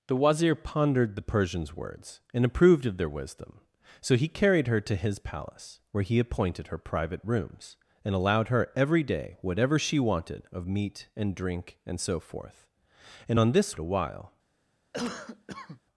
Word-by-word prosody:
The 130 - +1
Wazir 155 +4 +4
pondered 135 -10 +1
the 105 - -7
Persian's 90 -8 -2
words - - -12
and 120 0 +2
approved 165 +3 +7
of 105 -6 -2
their 85 -4 -2
wisdom; 70 -2 -12 0.4
so 130 - +4
he 150 - +1
carried 185 -2 +4
her 115 -3 +1
to 105 +1 -2
his 100 0 -3
palace, - - -12
where 100 - -1
he 115 +5 0
appointed 105 -7 -1
her - - -7
private - - -5
rooms, 115 -1 -5 0.3
and 100 -2 -2
allowed 100 +4 +3
her 120 -4 +1
every 155 +5 +4
day - - -5
whatever 115 - +2
she 150 +1 +1
wanted 105 -10 -1
of 90 -1 -9
meat 100 0 -5
and 100 -4 -3
drink 90 0 -7
and - - -7
so - - -2
forth. - - -15 0.6
And 115 -1 +3
on 115 +1 +6
this 205 +9 +3
a 80 - -6
while. 95 +3 -4
110 Hz, 165 wpm, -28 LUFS, 95-135 Hz, 0.6 s, approved